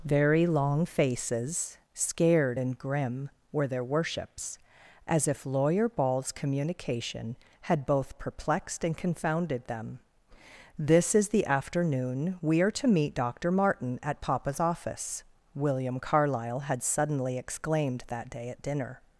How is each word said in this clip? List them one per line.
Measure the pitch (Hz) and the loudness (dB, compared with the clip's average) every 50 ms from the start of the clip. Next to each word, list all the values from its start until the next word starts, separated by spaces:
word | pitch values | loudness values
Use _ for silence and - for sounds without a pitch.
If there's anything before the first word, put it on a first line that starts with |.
| - | 0
Very | 143 147 143 147 147 156 165 170 | 2 4 4 6 6 6 6 4
long | 175 160 143 139 143 143 147 175 | 4 4 2 2 2 2 2 0
faces, | - - - 147 131 123 - - - 123 117 120 143 175 - - - - _ _ _ _ | 0 2 2 2 2 2 -2 -2 -2 -2 -2 -2 -2 -4 -6 -6 -8 -10 _ _ _ _
scared | - - - - - 170 165 170 160 143 127 120 | -6 -4 -4 2 4 4 6 6 6 4 2 0
and | 131 127 127 127 | 0 -2 -2 -4
grim, | - - 135 139 147 139 120 123 131 139 139 _ _ _ _ | -4 -4 -2 -2 0 0 -2 -4 -6 -8 -10 _ _ _ _
were | - 151 143 | -2 -2 0
their | 127 131 127 123 | 0 -2 -4 -2
worships', | 123 139 156 165 - - - - - _ - - - - - - _ - - - - - - - | 0 0 0 0 0 -4 -6 -8 -10 _ -12 -12 -12 -12 -14 -20 _ -20 -20 -20 -20 -20 -14 -4
as | - 165 156 - | 0 0 2 2
if | 156 135 - - | 0 -2 -2 -4
Lawyer | 139 131 135 135 151 170 202 226 233 | -2 0 2 2 2 2 2 0 0
Ball's | - - 135 131 127 131 131 - | 0 0 0 2 2 0 -2 -6
communication | - - - 143 139 139 143 160 180 - - - 123 120 - - - 117 117 113 123 - - - _ _ | -8 -4 -2 -2 0 0 -2 -4 -4 -6 -4 -4 -4 -4 -4 -6 -8 -8 -8 -8 -10 -12 -16 -20 _ _
had | - - 180 151 127 | -2 0 0 0 2
both | - 143 139 131 - - - | 0 0 0 0 -4 -10 -10
perplexed | - 143 - - - - 147 - - - - - - | -10 -10 -10 -6 -2 -2 -2 -2 -2 -8 -8 -4 -2
and | 170 156 | -2 -2
confounded | - - 180 160 - - 165 156 160 180 160 139 120 - | 0 -2 -2 -2 0 -2 0 0 0 -2 -2 -4 -6 -4
them. | - 120 110 110 120 123 127 _ _ _ _ _ _ - - - - - - - - _ | -6 -8 -8 -6 -10 -12 -14 _ _ _ _ _ _ -20 -20 -20 -20 -20 -20 -20 -16 _
"This | - 151 143 160 170 175 - - | -4 4 6 6 6 6 6 2
is | 208 208 - | 2 2 4
the | - 208 - | 2 0 2
afternoon | - 139 139 - - - 175 175 165 139 127 127 127 127 135 151 185 185 180 160 | 2 0 0 0 -2 -2 0 0 2 0 0 -2 -2 -4 -2 -4 -4 -4 -2 0
we | 151 160 160 | 2 4 4
are | 180 208 | 4 2
to | 214 - - | 0 2 4
meet | 254 208 160 147 - - | 4 4 4 4 0 0
Doctor | - 127 120 120 - - 175 | -2 -2 -2 -4 -2 -2 0
Martin | 180 190 196 196 - - - 123 127 127 - | 2 4 2 2 0 0 -4 -6 -6 -4 -4
at | 147 143 - | -6 -6 -4
papa's | - - 139 123 - 143 139 - | -2 -2 -2 -2 -2 -4 -2 0
office," | 170 170 175 - - - - - - - - - - - _ _ _ _ _ | 0 0 0 -2 -6 -8 -8 -6 -8 -10 -10 -12 -12 -18 _ _ _ _ _
William | 143 143 147 135 131 127 123 127 127 | -2 0 0 0 0 -2 -2 -4 -4
Carlyle | - - - 151 147 147 135 117 113 120 120 135 139 | -2 2 4 4 4 4 0 -2 -2 -4 -4 -4 -2
had | 143 143 120 - | -2 -2 -2 0
suddenly | - - - 151 151 147 139 127 131 127 | -2 0 0 0 0 0 -2 0 -2 -2
exclaimed | 127 - - - - - 165 160 156 151 135 127 123 - | -4 -6 -8 -10 -8 -2 0 2 2 2 0 -2 -4 -6
that | - 123 117 113 - | -6 -8 -8 -8 -10
day | - 120 117 123 | -10 -10 -8 -10
at | 127 - | -10 -8
dinner. | - 139 143 147 123 113 - - _ _ _ | -6 -4 -2 -2 -4 -4 -8 -14 _ _ _